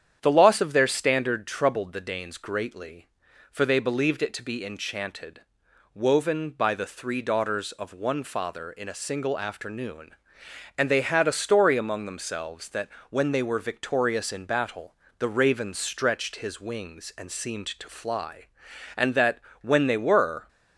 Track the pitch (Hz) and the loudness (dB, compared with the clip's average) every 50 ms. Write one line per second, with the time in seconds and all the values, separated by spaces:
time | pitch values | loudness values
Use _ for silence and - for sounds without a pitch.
0 | _ _ _ _ - 147 143 160 175 214 214 - 196 156 143 143 135 123 - - | _ _ _ _ 2 6 8 10 10 10 8 6 -2 2 4 4 4 4 2 0
1 | - 139 131 131 123 123 120 113 101 - - - 147 139 120 113 98 92 85 98 | 2 2 2 2 2 0 -2 -2 -4 -10 -4 0 0 2 2 0 -6 -4 -8 -8
2 | 90 92 92 92 90 87 85 - - - 101 104 113 117 - 92 87 80 82 87 | -6 -6 -6 -6 -8 -10 -14 -12 -8 -4 -4 -2 -4 -4 -8 -12 -14 -14 -16 -18
3 | _ _ _ _ _ _ _ - - _ _ - 139 127 135 131 113 127 120 123 | _ _ _ _ _ _ _ -20 -20 _ _ 0 2 4 4 4 4 2 2 2
4 | 139 156 147 135 147 - - - 120 127 117 120 98 101 104 95 - - - 104 | 2 2 2 0 -4 -4 -4 -8 -8 -6 -6 -6 -6 -8 -8 -8 -8 -6 -4 -4
5 | 101 98 - - - 80 82 - _ _ _ _ _ _ _ _ _ _ _ 101 | -6 -6 -6 -12 -16 -16 -16 -20 _ _ _ _ _ _ _ _ _ _ _ 0
6 | 113 127 139 151 147 170 160 156 156 151 139 - 113 107 107 98 98 - - - | 4 4 4 4 2 0 -2 -2 -4 -8 -2 0 0 0 0 -2 -6 -8 -8 -10
7 | - 123 123 127 117 120 110 110 110 107 107 104 98 - - - 101 90 95 90 | -8 -6 -6 -4 -2 0 0 0 0 0 -2 -4 -4 -8 -10 -10 -12 -12 -10 -6
8 | 101 120 139 147 131 - - 107 92 87 85 85 82 85 87 - 101 98 92 - | -4 -4 -2 -4 -6 -6 -6 -4 -4 -4 -6 -10 -14 -14 -14 -12 -12 -12 -10 -10
9 | - - 139 143 139 135 139 - 101 104 104 - - 104 107 117 127 110 78 78 | -8 -6 -6 -4 -2 -2 -2 -2 -4 -6 -8 -8 -12 -10 -8 -8 -8 -10 -10 -14
10 | 80 - - _ _ _ _ - - - - - - - _ - 139 131 139 135 | -18 -20 -20 _ _ _ _ -20 -20 -20 -18 -18 -20 -12 _ -2 2 4 4 2
11 | 127 - 165 165 165 156 139 - - - 208 202 202 175 135 120 110 110 107 104 | 2 2 2 4 4 4 2 -2 2 4 6 8 8 6 4 4 0 -2 -4 -4
12 | 104 98 92 90 - - 98 82 82 80 82 82 - - - 107 101 _ - - | -4 -8 -10 -10 -8 -6 -6 -6 -6 -8 -10 -12 -16 -8 -6 -6 -6 _ -12 -20
13 | - _ - 131 143 147 139 131 127 117 117 113 107 117 - _ - - 143 131 | -18 _ -2 0 0 2 2 0 0 0 -2 -2 -2 -4 -8 _ -8 -2 0 0
14 | 123 120 113 110 101 - 104 95 95 92 113 120 120 - - 90 82 - _ _ | 2 2 0 -2 -4 -4 -8 -8 -6 -4 -2 -2 -2 -4 -8 -16 -16 -16 _ _
15 | _ _ _ _ 123 117 104 120 131 139 131 117 117 101 92 - - - - - | _ _ _ _ -4 -2 2 4 4 4 4 2 -4 -8 -6 -6 -8 -8 -6 0
16 | 131 123 113 - - - - - - 104 90 - 101 110 117 110 98 85 82 82 | 0 0 0 0 -4 -10 -8 -8 -8 -8 -8 -8 -10 -8 -8 -8 -10 -12 -14 -16
17 | - - - - 98 90 - - - 123 113 107 95 - - _ - - - - | -16 -16 -14 -14 -14 -12 -10 -8 -8 -6 -8 -6 -8 -10 -10 _ -16 -18 -18 -10
18 | - 113 117 107 85 80 80 - - _ _ _ - - - - - - - - | -6 -4 -4 -4 -6 -8 -14 -18 -20 _ _ _ -20 -20 -18 -18 -18 -12 -2 0
19 | 123 131 120 135 120 117 - - _ - - _ - 113 143 147 143 131 117 107 | 0 2 4 4 4 4 2 -2 _ -20 -20 _ 0 4 4 4 6 4 2 2
20 | 110 151 202 202 104 82 80 78 - _ _ _ _ _ _ | 4 4 6 6 4 2 -2 -10 -14 _ _ _ _ _ _